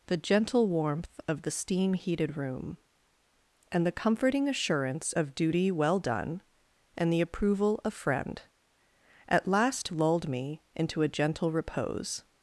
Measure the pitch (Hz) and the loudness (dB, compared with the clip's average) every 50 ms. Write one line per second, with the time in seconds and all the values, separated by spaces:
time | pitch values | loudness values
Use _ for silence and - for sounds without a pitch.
0 | _ - 180 165 - - 196 208 220 - - 240 226 196 170 165 156 151 147 160 | _ -2 -4 -2 2 4 4 4 4 4 4 4 4 4 2 2 2 2 0 -2
1 | 170 - _ - - - 156 143 - 156 - - - - 190 180 190 190 190 180 | -6 -10 _ -8 -4 -4 -4 -2 -2 -4 -4 -4 -4 -2 0 2 2 2 2 0
2 | - 190 170 160 160 - 151 156 139 131 127 - - - 175 - _ _ _ _ | 0 -2 0 0 0 -2 -2 -4 -4 -4 -6 -6 -8 -10 -12 -14 _ _ _ _
3 | _ _ _ _ _ _ _ _ _ _ _ _ _ _ - 175 170 175 - - | _ _ _ _ _ _ _ _ _ _ _ _ _ _ 0 2 2 2 0 0
4 | - 220 226 - 269 262 269 277 277 285 262 - - - 170 143 135 131 135 160 | 0 0 2 4 2 2 2 2 0 0 0 -2 0 0 0 0 0 -2 -2 -4
5 | - - - 175 156 143 - - 165 160 160 175 185 190 185 156 147 151 185 202 | -6 -2 -2 -2 -2 -2 -2 0 0 2 2 2 2 2 2 2 2 2 2 2
6 | 180 131 113 101 78 - 165 190 _ _ _ _ _ _ _ _ _ _ _ - | 0 0 -2 -2 -2 -4 -6 -8 _ _ _ _ _ _ _ _ _ _ _ -2
7 | 170 170 170 165 170 - - - 214 202 202 190 208 208 214 - - 220 - - | 0 2 2 2 0 0 -2 -2 0 0 2 2 2 0 0 0 -4 -6 -8 -4
8 | - 151 135 135 - - - - - _ _ _ _ _ _ _ _ _ _ _ | -2 -2 -2 -2 -2 -6 -10 -12 -14 _ _ _ _ _ _ _ _ _ _ _
9 | _ _ - - _ - - 175 - 185 190 202 233 262 254 - - - 180 156 | _ _ -20 -20 _ 0 0 2 2 2 2 2 2 2 0 -4 -8 -6 -2 0
10 | 156 156 165 170 165 151 131 123 131 143 156 - _ _ _ - 160 160 - 160 | 2 2 2 2 0 -4 -4 -4 -4 -6 -10 -12 _ _ _ -4 -2 -2 0 0
11 | 156 147 - - 147 151 160 - 180 165 160 160 151 - - 143 110 - - - | 0 0 0 0 0 0 0 0 -2 0 0 -2 -4 -2 -4 -4 -4 -4 -4 -6
12 | - - - - _ _ _ _ | -8 -8 -10 -12 _ _ _ _